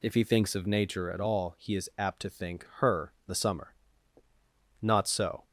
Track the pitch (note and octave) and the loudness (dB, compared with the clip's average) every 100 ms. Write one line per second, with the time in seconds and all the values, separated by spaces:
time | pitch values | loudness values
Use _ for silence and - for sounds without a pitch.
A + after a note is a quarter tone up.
0 | A2+ A#2 A2 A2+ G2+ G2 F#2 G#2 G2 F#2+ | 2 2 4 4 4 0 0 0 0 -2
1 | F2+ F2+ G#2 G#2+ F2 - - G2 - - | -4 -2 0 0 -2 -8 -4 -4 -4 -4
2 | G2 - G2 - F2 F2 - - C3+ F2 | -4 -4 -12 -8 -8 -8 -12 0 2 2
3 | D2+ _ - - A2+ F2+ - _ _ _ | -4 _ -8 -2 -2 -2 -8 _ _ _
4 | _ _ _ _ _ _ _ _ A2 G#2 | _ _ _ _ _ _ _ _ 2 4
5 | - - G2 - _ | 2 -2 -2 -4 _